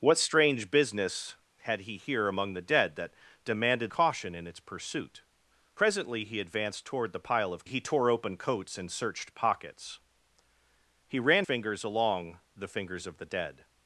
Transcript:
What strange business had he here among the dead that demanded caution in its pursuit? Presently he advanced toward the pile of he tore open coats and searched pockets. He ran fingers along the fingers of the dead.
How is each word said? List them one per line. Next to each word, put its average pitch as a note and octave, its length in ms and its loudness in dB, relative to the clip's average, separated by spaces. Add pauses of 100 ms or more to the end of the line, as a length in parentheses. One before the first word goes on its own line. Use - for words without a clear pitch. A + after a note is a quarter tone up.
What D#3 160 6
strange C#3+ 540 4
business G#2 640 2 (220)
had G#2+ 240 -4
he G2+ 160 -10
here A2+ 300 0
among G2 260 0
the F2+ 140 -8
dead A2 280 4
that E2+ 180 -8 (320)
demanded A#2 480 0
caution A#2 480 0
in E2+ 100 -10
its E2+ 140 -14
pursuit? - 640 -10 (520)
Presently D#3 500 0
he G#2+ 140 -4
advanced G#2 440 -4
toward A#2 300 -4
the F2+ 120 -8
pile G#2+ 280 2
of E2+ 100 -10
he B2+ 160 -6
tore B2 320 4
open A2 240 0
coats - 420 -4
and F2+ 140 -8
searched - 440 -6
pockets. - 640 -2 (1040)
He C3 140 -2
ran E3+ 240 6
fingers A2 420 -2
along G2+ 560 0 (160)
the G2 140 -8
fingers F2+ 360 -6
of E2+ 120 -10
the E2 100 -12
dead. D#2 380 -6 (200)